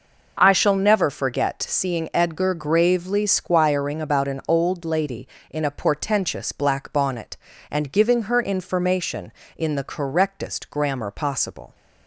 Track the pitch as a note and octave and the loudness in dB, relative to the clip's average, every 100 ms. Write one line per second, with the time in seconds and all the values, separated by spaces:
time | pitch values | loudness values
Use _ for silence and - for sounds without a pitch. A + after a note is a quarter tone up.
0 | _ _ _ - F#3+ F#3+ G#3 G3 G3+ G#3+ | _ _ _ 2 4 4 2 2 4 4
1 | D#3 - C3 B2+ G#2+ - - - F#3 E3+ | 2 0 -2 0 -2 -2 -6 -4 -2 -2
2 | D#3+ E3 E3+ D#3+ F#3+ E3+ D3+ E3 F3 F3+ | -2 0 0 0 -2 -2 0 2 4 2
3 | F3 G3+ G#3 - - E3+ D#3 C#3+ C#3+ D3+ | 0 -2 0 -2 2 4 4 2 -2 -4
4 | D3+ C#3+ C#3 C3+ - E3 E3+ F3+ E3+ D#3+ | 0 0 0 -4 0 2 2 -2 -2 -2
5 | D3 A2+ A#2 - _ D#3 D3+ - E3+ D3 | -2 -6 -10 -20 _ -2 -2 0 0 0
6 | - G#3 F#3 G2+ - - C#3+ C#3 - D3 | 0 0 0 -6 -8 -2 0 0 -2 0
7 | C#3 B2 - - - - - D3 C#3+ G3 | 0 -2 -10 -18 -20 -20 -6 -4 0 2
8 | G#3+ A#3+ G3+ A#3+ G#3+ F#3+ - F#3 F3+ F#3 | 4 2 2 0 0 -4 -2 -2 0 0
9 | - A2+ F2+ _ - - D#3+ C#3+ C3+ - | -2 -8 -10 _ -20 -4 -2 -2 -6 -6
10 | C#3 D3+ G3 _ - - - D3 D3 C3 | -2 0 0 _ -10 -10 -8 -4 -2 -2
11 | G#2 - D3 C3 - - A#1+ _ _ _ | -6 -4 -4 -4 -6 -8 -18 _ _ _